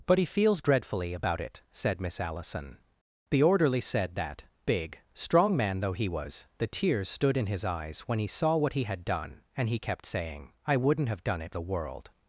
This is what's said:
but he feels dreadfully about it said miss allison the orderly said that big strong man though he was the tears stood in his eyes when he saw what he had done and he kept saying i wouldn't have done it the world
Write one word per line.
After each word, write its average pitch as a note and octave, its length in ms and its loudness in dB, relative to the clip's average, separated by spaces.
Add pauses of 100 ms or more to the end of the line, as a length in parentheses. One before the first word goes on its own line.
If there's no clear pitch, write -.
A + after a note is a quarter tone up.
but F#3 120 6
he F#3 80 2
feels G#3 360 2
dreadfully G#2 520 0
about E2+ 280 -2
it - 200 -10 (100)
said F#2+ 300 -2
miss F2+ 180 -4
allison E2 580 -6 (520)
the C#3 140 4
orderly D#3 380 6
said F#2 340 0
that D#2+ 280 -4 (220)
big E2+ 340 -2 (140)
strong F#3+ 420 4
man G2+ 240 2
though F#2+ 140 0
he G2 160 0
was D2 380 -6 (100)
the A#2 100 0
tears B2 420 0
stood C3+ 280 0
in A#2 100 0
his G2 160 -2
eyes E2 380 -4
when A#2 180 -2
he G#2+ 80 0
saw D#3+ 280 2
what D3 180 2
he C3+ 100 0
had G2 220 -4
done D#2+ 360 -4 (140)
and A#2+ 140 0
he A2+ 100 0
kept - 260 -4
saying D#2 480 -6 (120)
i C#3+ 120 2
wouldn't C3+ 320 2
have G#2 140 -4
done F2+ 180 -2
it E2 140 -10
the F2 100 -4
world E2 500 -6 (180)